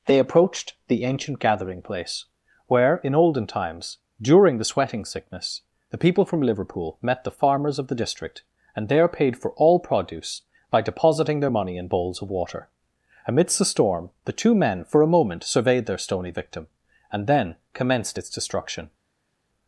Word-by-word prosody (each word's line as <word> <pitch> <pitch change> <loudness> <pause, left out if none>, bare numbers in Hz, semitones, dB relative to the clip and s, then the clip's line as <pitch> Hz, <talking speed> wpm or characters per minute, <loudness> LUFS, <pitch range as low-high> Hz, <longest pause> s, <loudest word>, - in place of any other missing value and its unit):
They 135 0 +6
approached 165 +8 +2
the 125 -1 0
ancient 135 +1 -4
gathering 95 -5 -1
place, - - -7 0.4
where, 130 +7 +3
in 140 0 -2
olden 160 -9 +3
times, 85 +1 -7 0.2
during 165 - +7
the 110 - -4
sweating - - -1
sickness, - - -8 0.3
the - - -8
people 180 +3 +3
from 170 -4 -2
Liverpool 95 -8 -3
met 125 +1 -2
the - - -5
farmers 145 0 +1
of 140 - -4
the 135 - -3
district 110 -3 -7 0.3
and 105 0 -6
there 165 +4 +5
paid 135 -7 0
for - - -4
all 165 +4 +6
produce 85 - -4 0.3
by - - +4
depositing 155 -2 +1
their 140 -2 +1
money 100 -7 -2
in 90 0 -9
bowls 90 0 -3
of 100 - -10
water. 90 -3 -6 0.6
Amidst - - +3
the - - +3
storm 85 +2 +1
the - - -5
two 230 +2 +3
men 95 - +1
for 150 - +4
a 155 - +6
moment 170 0 +2
surveyed 125 -3 +2
their - - -3
stony 90 -1 -5
victim, - - -11 0.4
and 105 0 -5
then 140 - +2 0.2
commenced 130 -4 -2
its - - -9
destruction. - - -6
130 Hz, 170 wpm, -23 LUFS, 100-150 Hz, 0.6 s, during